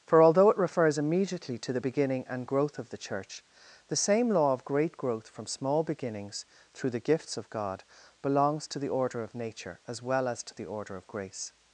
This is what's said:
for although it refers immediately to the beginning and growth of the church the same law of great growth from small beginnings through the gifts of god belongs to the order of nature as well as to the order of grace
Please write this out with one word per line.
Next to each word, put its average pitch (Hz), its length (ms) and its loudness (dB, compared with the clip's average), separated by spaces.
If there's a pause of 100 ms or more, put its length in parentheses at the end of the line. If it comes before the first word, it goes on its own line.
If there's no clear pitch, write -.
for 160 140 8
although 165 280 10
it 226 80 4
refers 165 400 2
immediately 165 640 -2
to - 120 -6
the 123 80 0
beginning 131 500 0
and 127 200 -8
growth 139 300 0
of 117 120 -12
the 107 80 -12
church - 460 -10 (440)
the 160 80 -4
same 233 340 2
law 151 240 4
of 120 100 -4
great 151 320 0
growth 117 320 -4
from 113 180 -12
small 147 380 -2
beginnings 107 640 -8 (260)
through - 180 -4
the 117 100 -4
gifts - 380 0
of 110 120 -12
god 98 340 -6 (380)
belongs 143 460 2
to 147 120 -8
the 135 100 -4
order 123 320 -2
of 110 120 -10
nature 113 520 -10
as 117 160 -12
well 131 260 0
as 117 160 -6
to - 120 -16
the 110 100 -10
order 101 300 -8
of 90 100 -12
grace - 460 -10 (220)